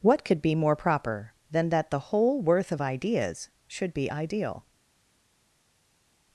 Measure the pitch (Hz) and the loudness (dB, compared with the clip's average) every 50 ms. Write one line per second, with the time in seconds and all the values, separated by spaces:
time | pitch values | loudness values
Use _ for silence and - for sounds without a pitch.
0 | - 208 277 311 - - 196 151 147 160 156 160 156 151 151 - - 180 156 143 | 6 4 4 4 2 0 0 2 2 0 2 2 2 2 2 2 2 0 0 0
1 | - 120 110 104 104 110 _ _ _ _ 156 160 165 165 165 160 156 - - 139 | 0 -4 -6 -6 -8 -14 _ _ _ _ -2 -2 0 2 0 0 0 0 -4 -6
2 | - - - 208 226 247 285 285 185 156 170 185 185 - 175 139 143 135 131 127 | -4 -2 0 2 2 2 2 2 2 2 2 2 2 -2 -4 -4 -2 -4 -4 -4
3 | - 208 233 156 110 90 82 - - - _ _ _ _ - - 196 180 - 143 | -2 -2 0 0 -2 -2 -4 -8 -14 -18 _ _ _ _ -8 -6 -6 -4 -2 -4
4 | 135 - - 147 160 160 202 214 175 120 82 - _ _ _ _ _ _ _ _ | -4 -4 -4 -6 -6 -4 -4 -4 -4 -4 -6 -10 _ _ _ _ _ _ _ _
5 | _ _ _ _ _ _ _ _ _ _ _ _ _ _ _ _ _ _ _ _ | _ _ _ _ _ _ _ _ _ _ _ _ _ _ _ _ _ _ _ _
6 | _ _ _ _ _ _ | _ _ _ _ _ _